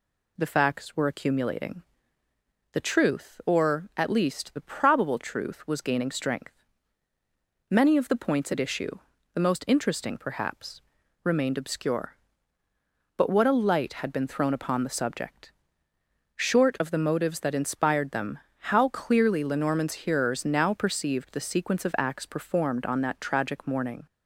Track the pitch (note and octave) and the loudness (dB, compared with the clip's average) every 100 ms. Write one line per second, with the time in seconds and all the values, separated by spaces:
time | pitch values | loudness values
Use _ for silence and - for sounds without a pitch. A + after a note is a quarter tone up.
0 | _ _ _ - D#3+ D3+ C#3+ - - - | _ _ _ -6 0 4 2 0 -8 -2
1 | C#3+ - C#3+ C3+ A#2+ - - F3+ _ _ | -2 0 0 0 0 -2 -8 -10 _ _
2 | _ _ _ _ _ _ _ - - - | _ _ _ _ _ _ _ -6 0 2
3 | A#3 C3+ - - - E3+ D#3 D3+ F#3 - | 2 0 -8 -8 2 4 4 0 -4 -4
4 | E3 A3 D3+ - - C#3+ - - C#4 D4 | 0 2 0 -2 -12 -12 -14 2 4 4
5 | D#3+ A#2+ - A2 - - - D3+ - B2+ | 2 -2 -4 -6 -6 -8 -6 -4 -2 -2
6 | B2+ - C3+ A#2+ - _ _ _ _ _ | -2 -4 -4 -4 -8 _ _ _ _ _
7 | _ _ _ _ _ _ _ G#3 C#4+ D4+ | _ _ _ _ _ _ _ 4 6 4
8 | B3+ B3 - C#3+ C#3+ - C3+ - - - | 2 -4 0 -2 -2 -4 -2 -4 -6 -8
9 | _ _ _ - F3+ F3+ - C#4 A3+ D#3+ | _ _ _ -2 0 0 2 2 2 -4
10 | A2 - - - G#2+ - - - _ _ | -6 -8 -8 -6 -6 -8 -20 -20 _ _
11 | _ _ F3 D#3+ C3 C3+ C3+ - C#3+ A#2+ | _ _ -2 0 0 -2 -6 -6 -2 -2
12 | - _ _ _ _ _ _ _ _ _ | -4 _ _ _ _ _ _ _ _ _
13 | _ - - G3 A#3+ C4+ G#3 E3+ C3 - | _ -2 2 4 4 4 4 2 0 -6
14 | C#3 C3+ C3 - C#3 C3+ - B2+ B2 - | -4 -2 -4 0 0 0 -2 -2 -2 -4
15 | A#2+ - - _ - _ _ _ _ _ | -4 -4 -12 _ -20 _ _ _ _ _
16 | _ _ _ - - A#3+ C4 - D#3+ D#3+ | _ _ _ -6 2 6 6 2 -2 0
17 | D#3 E3 E3 D#3+ D3 C#3+ C#3 - D#3 D3+ | 0 2 0 0 -2 -2 -4 2 2 2
18 | C#3+ A2+ G#2 D3 _ _ - G#3 C4 - | 0 -4 -6 -8 _ _ 0 2 2 -2
19 | - A#3 A3+ F3 C#3+ C#3+ D3+ D#3+ D#3 - | 2 4 4 2 0 0 2 0 -2 -4
20 | - D3+ B2 C3 D3+ D3 E3+ G#3 G3 - | -2 2 2 0 0 2 2 2 -2 -2
21 | D3 C3 - C#3+ - F3+ - F#3 F3+ - | -2 -4 -4 -8 -2 -4 -2 -4 -2 -2
22 | C3 - - D3 - F3+ D3 B2 - B2+ | -2 -4 -10 -10 -2 0 0 -2 -2 -2
23 | C3 - - C3+ C3+ C#3+ - C3 B2 A#2 | -2 -6 -2 -2 -2 -6 -4 -4 -4 -8
24 | - _ | -16 _